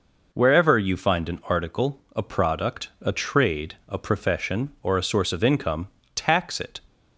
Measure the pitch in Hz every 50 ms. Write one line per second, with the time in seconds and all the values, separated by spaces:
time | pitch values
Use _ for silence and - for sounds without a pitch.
0 | _ _ _ _ _ _ _ 107 120 127 143 170 170 160 135 110 101 95 92 85
1 | - 101 90 85 82 82 90 87 - - 92 85 82 82 - - 123 139 143 -
2 | _ _ _ - 101 - - - 92 80 80 80 92 120 - - - - _ _
3 | - - 98 - - - - 143 131 98 78 73 78 85 - _ _ _ 101 98
4 | - - 104 95 - 98 87 85 - - 95 104 135 143 - _ - 92 95 92
5 | 92 - - 104 90 - 92 82 104 127 147 135 - - 78 80 90 - _ _
6 | _ _ _ - - - 160 180 180 - - - - - _ - - _ _ _
7 | _ _ _